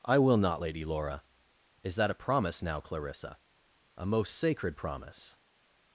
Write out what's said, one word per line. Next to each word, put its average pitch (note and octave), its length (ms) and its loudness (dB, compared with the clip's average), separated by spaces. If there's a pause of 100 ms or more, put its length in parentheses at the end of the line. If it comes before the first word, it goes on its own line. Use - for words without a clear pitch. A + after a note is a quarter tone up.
"I C3 140 4
will C3 200 8
not, F2 260 2
Lady D#2+ 240 -4
Laura." D2+ 400 -4 (580)
"Is F2+ 120 -6
that G#2 160 2
a - 140 -4
promise, B2 380 0
now, D#2 200 -4
Clarissa?" C#2+ 580 -8 (580)
"A - 80 -8
most G#2+ 300 0
sacred C#3+ 400 0
promise." - 640 -10 (580)